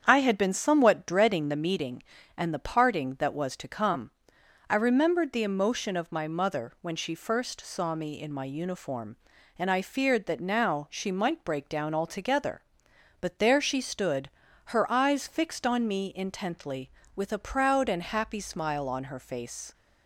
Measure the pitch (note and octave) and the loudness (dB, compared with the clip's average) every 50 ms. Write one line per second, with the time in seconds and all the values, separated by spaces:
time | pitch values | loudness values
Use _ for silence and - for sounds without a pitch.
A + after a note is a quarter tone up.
0 | - - B3+ C#4+ C4 C4 G#3+ - G3+ F#3+ F#3+ - - D4 D4+ D4+ C4 A3 F#3 - | 6 6 6 6 6 2 2 4 2 0 0 0 2 4 6 8 8 8 6 6
1 | - - F3 F#3+ G#3+ A#3 G#3 E3 D3+ D3 D3 D3 D#3 F3 F#3+ E3+ D3 B2 B2 - | -2 -2 4 4 4 4 4 0 -2 -2 -2 -2 0 0 0 0 -2 -6 -6 -12
2 | - - - - - _ _ - E3+ E3+ D#3 C#3 _ - - A#3+ B3 B3+ G#3 E3 | -14 -20 -20 -20 -20 _ _ -4 -4 -2 -2 -4 _ 0 2 4 4 4 2 0
3 | C3+ C3 C3+ - D3+ C#3+ - C#3+ C#3+ C3 - - - C3 - - G#3+ G3+ F3 C3+ | -4 -4 -2 -2 -2 -2 0 -2 -4 -4 -4 -8 -12 -12 -4 -2 0 0 0 -2
4 | G#2+ - _ _ _ - _ _ _ _ _ _ _ _ - G#3+ A3+ B3 B3 C4 | -4 -10 _ _ _ -20 _ _ _ _ _ _ _ _ 0 2 4 4 4 6
5 | D#4 E4+ F4 F4 E4 C4+ - A#3 A3 G3+ G3 F#3+ F#3+ A3 B3 - - G#3+ F#3 F3 | 6 4 4 2 0 0 0 0 0 0 2 2 2 2 0 0 -4 -2 -2 -2
6 | E3 - E3+ D#3+ D#3 D#3 D#3+ F3 F#3 G3 F#3 C3+ A2+ B2 - _ - F3 E3 D#3 | -4 -2 -4 -4 -4 -2 -2 0 -2 0 0 -4 -6 -6 -12 _ -8 -6 -6 -6
7 | - - D#3+ - - - A3+ A#3+ B3 - - - - - - - F3+ E3 D#3+ D#3+ | -6 -6 -8 -8 -2 -2 -2 -2 -2 -4 -10 -12 -14 -10 -6 -4 -2 -2 -2 -4
8 | D#3+ D3+ D3 - D3+ D3+ C#3+ C3+ C3+ C3+ C#3 D#3 F3 F#3 F3+ - - - C3+ A#2+ | -4 -6 -8 -8 -8 -8 -6 -6 -6 -6 -6 -6 -4 -6 -6 -8 -8 -8 -6 -6
9 | A2+ G#2 A#2 _ _ - _ - - _ _ - F3 F#3+ F#3 F#3 F#3+ - - C4+ | -8 -10 -14 _ _ -20 _ -20 -20 _ _ -4 0 0 0 0 -2 -4 -2 0
10 | C4+ C4+ B3+ A3 F#3+ - E3 - E3 F#3 G3+ A#3 A#3+ F#3+ D#3 D3 D3 _ - - | 2 2 2 2 0 -2 -4 -4 -2 -2 0 2 2 2 0 -2 -4 _ -12 -6
11 | - G#3 F#3 F#3+ G#3 C4 E4 - _ - D#3 C#3+ - _ D#3 D3+ D3+ D#3 D#3 D#3 | -4 -4 0 0 0 0 0 -2 _ -4 -4 -4 -4 _ -4 -2 -2 0 0 -2
12 | E3 E3 - G3+ F3+ - C4+ C#4+ C4+ C3 - - _ _ _ _ _ _ _ _ | -2 -2 -6 -8 -2 0 0 0 0 -2 -6 -6 _ _ _ _ _ _ _ _
13 | _ _ _ _ - F3 - _ G3+ A3+ C4 C#4+ C#4 - - C4 B3 - - - | _ _ _ _ -6 -6 -2 _ 4 6 6 4 4 0 -2 -2 -4 -4 -4 -2
14 | G3+ F3 C#3+ C3+ C#3 - _ _ _ _ - - _ - - A3+ - - A#3 B3+ | 0 0 0 0 -2 -8 _ _ _ _ -20 -20 _ 0 2 2 2 4 2 2
15 | C4+ C#4+ C#4+ C4+ - - - - D#4+ D#4+ - - - A#3+ B3 A#3+ A#3 A3 G3 G3 | 4 4 2 0 -2 -4 -2 -2 -2 -2 -4 -4 -2 0 0 2 0 0 0 -2
16 | G3 F#3 - F3+ F#3+ F#3+ - - - F3 E3+ - - D3 C3+ C3 C3 - - - | -2 -4 -6 -6 -6 -6 -6 -6 -6 -6 -6 -8 -8 -8 -6 -8 -8 -12 -18 -20
17 | - - - - G3 - A3 G3+ - - - C4+ C4+ C4+ C4+ C4+ C4 A3+ F#3+ E3+ | -20 -12 -6 -6 -4 -4 -4 -8 -6 -4 0 2 2 4 4 4 2 2 0 -2
18 | E3+ - - A3 A3 - - G#3 F#3+ - - F3+ D#3+ D#3 D3 D3 C#3+ C3 B2+ C3 | -4 -2 -2 -2 -2 -2 -6 -8 -8 -8 -6 -4 -2 -2 -2 -2 -2 -2 -4 -4
19 | C3+ C3 B2+ B2+ - - C3 B2 A#2+ A#2+ - - - - - _ _ _ _ _ | -6 -8 -10 -12 -10 -8 -8 -6 -6 -8 -10 -14 -14 -16 -18 _ _ _ _ _
20 | _ | _